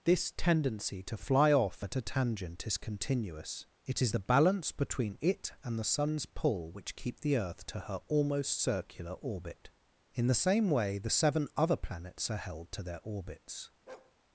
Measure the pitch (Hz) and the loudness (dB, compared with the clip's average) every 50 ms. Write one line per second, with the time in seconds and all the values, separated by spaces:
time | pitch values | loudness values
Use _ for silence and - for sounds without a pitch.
0 | _ 165 180 165 - - _ - - 175 165 160 147 135 110 104 - - 101 92 | _ 4 2 2 2 -6 _ 2 4 6 6 4 4 0 -2 -2 -6 -6 -6 -6
1 | 92 - - - - - 135 131 151 151 147 135 110 92 - - - 98 - 131 | -6 -6 -8 -8 0 2 4 6 8 8 6 6 4 2 0 -4 -8 -4 -4 -4
2 | 120 - - 135 127 123 113 95 90 82 87 - - - - - - - 107 101 | -4 0 0 2 2 2 0 -2 -4 -8 -6 -8 -6 -4 -4 -4 -4 -6 -4 -4
3 | - - 135 123 110 92 80 78 - - - - - _ _ _ _ - 127 - | -2 0 0 0 0 -4 -6 -8 -8 -10 -10 -12 -12 _ _ _ _ -6 0 0
4 | 131 110 101 113 - - 123 135 156 180 202 196 - - - - - - - - | 0 2 0 -2 2 4 6 6 6 6 4 2 -4 -6 -2 -2 -2 0 0 -2
5 | 120 104 95 - - 175 190 - - - - - - 127 117 113 110 - - - | -2 -2 -2 0 0 0 0 0 -6 -14 -12 -10 -6 -4 -4 -2 -2 -2 0 0
6 | 147 151 156 151 - - _ - - 147 110 90 82 82 90 101 90 - - - | 0 0 0 -4 -6 -6 _ 0 0 0 0 0 -4 -8 -10 -10 -12 -12 -12 -6
7 | - 120 - - - 151 143 120 98 87 90 - - - - - - - 98 92 | -6 -6 -6 -2 0 0 2 2 0 -2 -6 -8 -12 -8 -8 -8 -6 -4 -6 -6
8 | - _ 151 151 147 143 143 143 143 - - - - 131 110 92 85 - - - | -4 _ 2 2 2 2 0 -2 -2 -2 -2 0 0 0 0 0 -2 -6 -10 -10
9 | 87 85 87 - - 135 104 90 87 82 82 _ _ - _ _ _ _ _ _ | -8 -8 -8 -6 -6 -6 -6 -6 -6 -10 -12 _ _ -20 _ _ _ _ _ _
10 | _ _ _ - 117 123 127 - - 180 196 226 220 190 151 123 104 98 98 101 | _ _ _ 0 2 4 4 4 4 2 4 4 4 4 4 2 2 2 -2 -2
11 | 98 113 - - - 151 135 156 151 - _ - 156 165 165 - - - 98 85 | -2 -2 0 4 4 4 4 2 -2 -2 _ 0 2 2 2 0 0 -6 -6 -6
12 | 87 90 - - - - 110 104 - 98 82 78 82 - - - 90 90 85 90 | -8 -10 -8 -8 -4 -4 -4 -4 -4 -6 -8 -8 -10 -10 -8 -8 -6 -6 -8 -8
13 | _ 110 107 101 90 92 80 - _ - - - - - _ _ _ - - - | _ -6 -6 -6 -6 -8 -10 -12 _ -14 -12 -12 -12 -14 _ _ _ -18 -18 -18
14 | _ _ _ _ _ _ | _ _ _ _ _ _